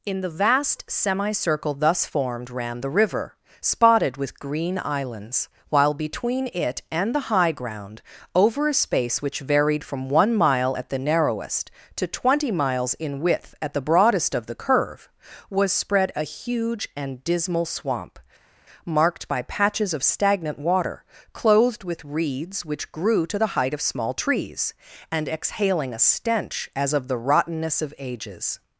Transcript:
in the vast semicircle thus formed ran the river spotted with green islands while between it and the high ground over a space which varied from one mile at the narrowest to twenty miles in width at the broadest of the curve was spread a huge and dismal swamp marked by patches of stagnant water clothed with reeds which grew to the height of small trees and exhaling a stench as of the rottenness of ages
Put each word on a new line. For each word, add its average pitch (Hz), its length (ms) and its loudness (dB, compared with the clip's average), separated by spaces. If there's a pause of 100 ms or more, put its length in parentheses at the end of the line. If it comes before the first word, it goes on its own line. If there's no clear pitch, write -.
in 190 180 -2
the 185 100 -4
vast 226 580 0
semicircle 190 840 0
thus 151 320 2
formed 123 420 -2
ran 120 320 -4
the 135 80 -4
river 151 460 0 (260)
spotted 214 560 4
with 139 220 -6
green 165 400 -2
islands 123 680 -4 (220)
while 147 240 4
between 240 640 -2
it 139 340 0
and 190 240 0
the 277 160 -2
high 180 220 4
ground 110 500 -8 (320)
over 226 340 4
a 302 60 2
space 127 480 0
which - 200 -4
varied 147 420 2
from 131 260 -6
one 180 240 4
mile 135 420 4
at - 160 -4
the 135 100 -4
narrowest 135 720 0 (280)
to 180 100 -2
twenty 285 420 0
miles 131 440 0
in 143 260 -6
width 165 420 -2
at 147 140 -4
the 139 80 -2
broadest 175 540 2
of 113 100 -2
the 117 80 -8
curve 117 560 0 (400)
was 196 220 2
spread 190 440 0
a 147 60 -2
huge 226 760 -4
and 139 280 -8
dismal 170 420 0
swamp - 540 -6 (640)
marked 165 440 2
by 131 140 -2
patches 208 500 0
of 139 100 -4
stagnant 190 560 0
water 170 460 0 (260)
clothed 220 540 4
with 175 180 -6
reeds 151 640 -4
which 151 260 -6
grew 180 340 2
to 190 140 -4
the 208 160 0
height 131 180 0
of 147 80 -6
small 120 320 -2
trees 143 600 -4 (380)
and 156 160 -2
exhaling 160 680 -2
a 113 60 -8
stench - 760 -2
as 139 180 0
of 127 140 0
the 127 100 -2
rottenness 160 640 0
of 147 200 -6
ages 113 600 -8 (200)